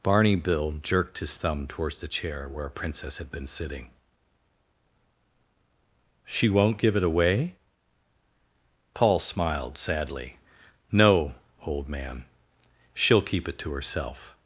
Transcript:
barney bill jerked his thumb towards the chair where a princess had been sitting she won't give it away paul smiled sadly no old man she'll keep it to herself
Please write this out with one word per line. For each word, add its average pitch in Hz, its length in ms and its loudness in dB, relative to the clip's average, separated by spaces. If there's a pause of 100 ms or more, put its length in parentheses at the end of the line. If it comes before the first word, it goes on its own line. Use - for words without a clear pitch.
barney 104 320 6
bill 78 460 -2
jerked - 380 -2
his - 180 -6
thumb 73 300 -4
towards 78 340 -6
the 71 60 -10
chair 71 420 -6
where 71 160 -8
a 69 60 -10
princess - 480 -8
had 85 120 -10
been 69 160 -10
sitting 69 420 -8 (2250)
she - 240 0
won't 101 280 4
give 110 180 2
it 98 80 2
away 90 520 2 (1400)
paul 101 260 4
smiled 73 580 -2
sadly 69 640 -6 (520)
no 95 440 6 (300)
old 71 220 -4
man 65 380 -10 (680)
she'll - 280 4
keep - 260 -4
it - 120 -10
to - 120 -6
herself 67 640 -8 (100)